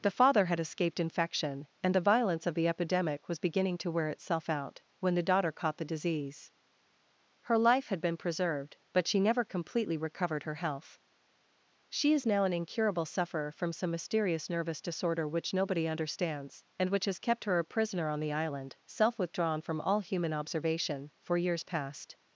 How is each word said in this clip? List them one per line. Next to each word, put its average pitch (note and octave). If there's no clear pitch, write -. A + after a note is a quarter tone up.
The G3+
father B3
had E3+
escaped E3
infection, D#3+
and F#3
the F3
violence G3+
of D#3+
the E3
epidemic E3+
was E3
beginning F#3
to F3
wear D#3+
itself -
out, C#3+
when F3+
the F3
daughter F#3
caught D#3
the E3
disease. D3+
Her A#3
life A#3+
had E3+
been E3+
preserved, D#3+
but F3+
she G3+
never A3
completely F3+
recovered D#3
her D3+
health. D3
She -
is D4
now G3+
an F#3+
incurable F3
sufferer D#3+
from E3+
some E3+
mysterious E3+
nervous E3
disorder E3
which D#3+
nobody F#3
understands, D#3
and F#3
which G3
has F#3+
kept -
her F#3
a E3
prisoner F#3
on D3+
the D3+
island, C#3+
self A3
withdrawn E3
from D#3+
all G3+
human F3
observation, D3+
for F3
years F3
past. C#3+